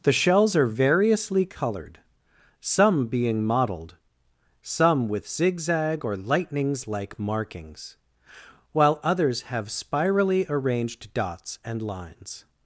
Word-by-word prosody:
The 140 - +5
shells 195 +7 +4
are 145 -4 +5
variously 190 - +3
colored, 195 - -7 0.6
some 195 - +3
being 115 -2 -1
mottled, 95 -8 -1 0.7
some 160 -7 +2
with 105 -1 -5
zigzag 165 -3 -1
or 105 -3 -3
lightnings 140 - -2
like 105 -1 -7
markings, 105 -7 -7 0.7
while 150 0 +4
others 155 -8 +1
have 115 -4 -6
spirally 190 - 0
arranged 120 -6 -3
dots 90 -4 -5
and 115 -1 -7
lines. 90 -5 -11
135 Hz, 110 wpm, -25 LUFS, 110-170 Hz, 0.7 s, The